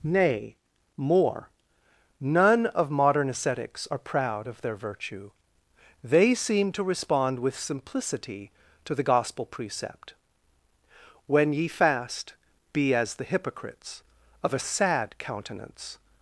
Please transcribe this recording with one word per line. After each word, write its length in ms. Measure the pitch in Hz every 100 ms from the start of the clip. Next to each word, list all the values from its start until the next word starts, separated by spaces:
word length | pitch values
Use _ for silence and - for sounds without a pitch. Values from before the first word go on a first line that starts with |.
Nay, 520 | 151 190 175 113 110 _ _ _ _ -
more: 520 | 139 180 139 - - _ _ _ _ _ _ _
none 460 | 135 165 196 233 226
of 220 | - 151
modern 400 | 143 143 143 135
ascetics 580 | 123 143 123 113 - -
are 80 | 143
proud 480 | - 147 127 107 117
of 140 | 110
their 140 | 123 104
virtue, 560 | 107 101 - 98 101 _ _ _ _ _ - _
they 300 | 117 151 226
seem 380 | 247 - 208 196
to 100 | 190
respond 560 | 185 175 - 143 131 127
with 180 | 131 -
simplicity 960 | - 139 - 269 - 131 - 101 101 _ _ _ -
to 80 |
the 100 | 139
gospel 420 | 139 123 113 - 117
precept: 680 | - 110 - - - - - _ _ _ _ _ _ _ - - - -
"When 260 | 143 151
ye 160 | 147 165
fast, 680 | - 165 131 123 - - - _ _ _
be 200 | 151 139
as 220 | 123 113 -
the 80 |
hypocrites, 800 | 131 185 147 - - - - - _ _ _ _
of 100 | -
a 60 | 131
sad 580 | - - 190 147 107 -
countenance 800 | - 107 - 98 - - - - _ _